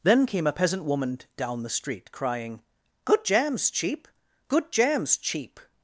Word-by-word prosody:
Then 230 +10 +7
came 185 -10 -1
a 150 - +2
peasant 185 +3 0
woman 135 -4 -2 0.2
down 120 -1 -4
the 115 - -8
street 120 -5 -4
crying: 115 -3 -5 0.4
'Good 425 +1 +4
jams, 255 - +3
cheap! - - -3 0.4
Good 320 +3 +1
jams, 255 +7 +4
cheap! - - -5
170 Hz, 155 wpm, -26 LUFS, -, 0.4 s, Then